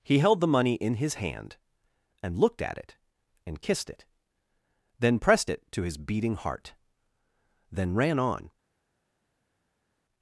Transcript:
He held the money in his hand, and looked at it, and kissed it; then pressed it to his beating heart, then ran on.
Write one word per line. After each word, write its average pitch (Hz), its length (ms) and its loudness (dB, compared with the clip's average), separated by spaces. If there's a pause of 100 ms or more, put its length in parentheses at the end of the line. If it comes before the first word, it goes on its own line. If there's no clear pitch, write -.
He 143 160 4
held 190 220 4
the 175 60 4
money 127 280 4
in 113 200 -2
his 147 200 -4
hand, 55 420 -8 (640)
and 87 140 -4
looked 220 240 2
at - 160 -6
it, - 200 -18 (480)
and 78 160 -10
kissed - 300 -4
it; - 160 -18 (960)
then 120 200 2
pressed 196 320 4
it - 220 -6
to 95 120 -4
his 85 140 -6
beating 107 380 -2
heart, - 380 -8 (960)
then 90 240 -2
ran 139 240 2
on. 127 320 -2 (1700)